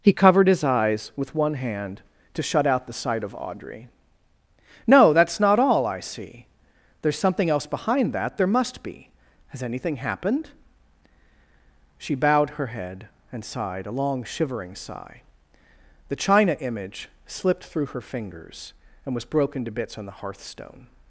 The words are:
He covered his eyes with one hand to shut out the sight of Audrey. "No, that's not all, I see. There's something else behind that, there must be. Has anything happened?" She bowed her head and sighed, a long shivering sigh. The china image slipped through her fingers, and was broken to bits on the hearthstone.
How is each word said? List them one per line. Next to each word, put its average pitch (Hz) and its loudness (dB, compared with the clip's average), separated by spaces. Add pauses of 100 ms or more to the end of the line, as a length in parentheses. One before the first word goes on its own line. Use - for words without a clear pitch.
He 202 6
covered 190 6
his 185 4
eyes 110 2
with 139 -6
one 151 0
hand 107 -6 (320)
to - -4
shut 147 0
out 131 0
the 120 -10
sight 113 -4
of 107 -10
Audrey. 95 -12 (960)
"No, 226 10
that's 170 4
not 208 6
all, 226 4
I 95 -2
see. - -14 (560)
There's 151 0
something 185 2
else 147 0
behind 220 -2
that, 104 -4
there 185 4
must 240 -2
be. - -14 (380)
Has 120 -12
anything 127 -4
happened?" 143 -4 (1500)
She - -4
bowed 147 2
her 139 -6
head 98 -10 (220)
and 113 -10
sighed, 95 -6
a 104 -8
long 135 -4
shivering 113 -4
sigh. - -14 (880)
The 143 -4
china 196 4
image 113 -8 (180)
slipped - -2
through 147 -4
her 127 -8
fingers, - -12 (320)
and 131 -4
was 120 -6
broken 143 -2
to 113 -6
bits 113 -6
on 107 -10
the 101 -14
hearthstone. - -12 (240)